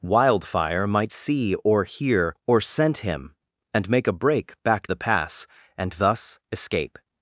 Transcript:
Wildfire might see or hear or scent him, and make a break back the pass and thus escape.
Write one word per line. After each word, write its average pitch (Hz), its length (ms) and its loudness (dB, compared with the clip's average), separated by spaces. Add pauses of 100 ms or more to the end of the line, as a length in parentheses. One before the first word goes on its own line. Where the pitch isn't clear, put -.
Wildfire 95 840 2
might 107 260 0
see 123 440 -2
or 107 280 2
hear 98 520 0 (120)
or 117 140 4
scent 156 380 0
him, 73 360 -6 (380)
and 101 160 0
make 123 180 2
a 101 60 0
break 123 400 -2 (100)
back 110 240 0
the 92 100 -4
pass 92 500 -2 (320)
and 95 160 -4
thus - 460 0 (120)
escape. - 460 -4 (240)